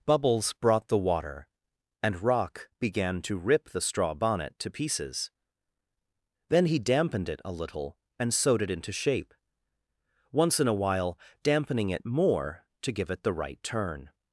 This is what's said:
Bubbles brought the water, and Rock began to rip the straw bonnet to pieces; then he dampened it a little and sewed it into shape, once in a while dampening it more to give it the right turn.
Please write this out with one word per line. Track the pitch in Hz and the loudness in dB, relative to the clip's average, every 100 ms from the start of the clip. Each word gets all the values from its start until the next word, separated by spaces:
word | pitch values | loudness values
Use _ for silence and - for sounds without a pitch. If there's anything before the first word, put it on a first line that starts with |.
Bubbles | - 151 139 113 - | 2 2 4 2 0
brought | - 117 110 - | 2 4 4 4
the | 107 | 2
water, | 92 85 76 69 - _ _ _ _ _ | 2 0 -2 -12 -18 _ _ _ _ _
and | 107 87 | -2 0
Rock | 113 123 90 - - _ | 2 2 0 -8 -20 _
began | 120 104 92 92 | -2 0 0 -2
to | - 98 | -4 -4
rip | 90 156 - | 2 0 0
the | 92 | -4
straw | - - 87 | -4 0 -2
bonnet | 76 113 101 67 _ | 0 0 0 -4 _
to | 101 | -10
pieces; | - 151 - 69 - - _ _ _ _ _ _ _ _ _ _ _ _ | -6 -4 -4 -6 -8 -10 _ _ _ _ _ _ _ _ _ _ _ _
then | 165 | 2
he | 175 156 | 4 2
dampened | 107 131 165 104 90 | 2 2 2 -2 -4
it | - | -6
a | - | -8
little | 85 82 76 71 - _ _ | -8 -6 -6 -8 -10 _ _
and | 120 | -2
sewed | - 143 113 | 0 2 2
it | 98 | 0
into | 87 - | -4 -6
shape, | - - 120 78 _ _ _ _ _ _ _ _ _ _ | -4 -2 -2 -6 _ _ _ _ _ _ _ _ _ _
once | 131 165 - | 0 2 2
in | 127 | 2
a | |
while | 104 98 95 90 92 - _ | 2 0 0 -2 -6 -20 _
dampening | 143 147 151 127 98 | 0 0 0 -2 0
it | 90 | -2
more | - 131 185 90 71 78 _ _ | -2 0 2 2 -2 -10 _ _
to | - | -6
give | 101 87 | -4 -4
it | 92 | -2
the | 113 | -2
right | 82 71 - | -2 -6 -8
turn. | - 113 95 71 73 _ _ | -8 -4 -4 -8 -14 _ _